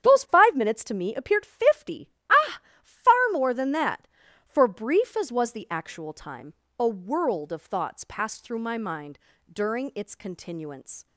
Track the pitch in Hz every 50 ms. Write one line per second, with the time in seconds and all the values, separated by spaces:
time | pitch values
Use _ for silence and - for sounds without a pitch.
0 | - 494 554 523 - _ - 349 415 466 330 262 220 208 226 - - - 220 190
1 | 175 202 226 269 254 - 415 415 415 - - _ 453 571 605 - _ - - -
2 | - _ _ _ _ - 466 587 622 - - - _ _ _ _ _ - - _
3 | - 494 480 494 508 466 392 277 262 254 240 240 262 269 285 320 302 202 - -
4 | _ _ _ _ _ _ _ _ _ _ _ 302 262 233 185 - 220 240 311 392
5 | 494 - - 440 381 254 240 240 240 233 - 220 - _ 175 160 - - - -
6 | 160 156 151 - - 156 135 117 117 147 - _ _ _ _ - 240 233 214 185
7 | 180 196 277 339 349 277 202 156 151 156 170 156 - - - 185 160 131 - -
8 | - - - - 214 220 - - - - 240 226 226 233 233 233 220 190 160 151
9 | 147 147 143 _ _ _ _ _ _ _ 170 - 208 214 226 247 269 277 _ 202
10 | 208 - - _ - 190 180 - - - 170 165 156 147 139 131 - - - -
11 | - _ _